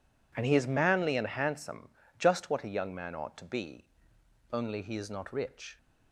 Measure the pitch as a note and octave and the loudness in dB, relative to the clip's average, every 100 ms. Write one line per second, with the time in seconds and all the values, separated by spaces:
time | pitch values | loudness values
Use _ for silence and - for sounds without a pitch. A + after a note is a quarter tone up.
0 | _ _ _ - B2 C#3+ B2 C3+ E3 F#3 | _ _ _ -4 4 4 4 4 4 4
1 | E3 B2+ G#2+ B2+ C#3+ C#3+ - A#2+ - _ | 2 0 -2 -2 -2 -2 -8 -12 -14 _
2 | - _ E3+ F3+ - C#3+ G#2+ G2+ F#2+ F#2 | -20 _ 6 6 -2 -2 0 -2 -2 -4
3 | F2 E2+ C#2+ - F2 B2 E2+ B1 _ _ | -6 -6 -8 -10 -4 -4 -4 -10 _ _
4 | - - _ _ _ A#2+ A#2 G#2 G2 G#2+ | -20 -20 _ _ _ -4 -2 -4 -4 -6
5 | G2+ G2+ F#2+ C3 - - - - _ _ | -4 -8 -6 -4 -6 -8 -18 -18 _ _
6 | _ | _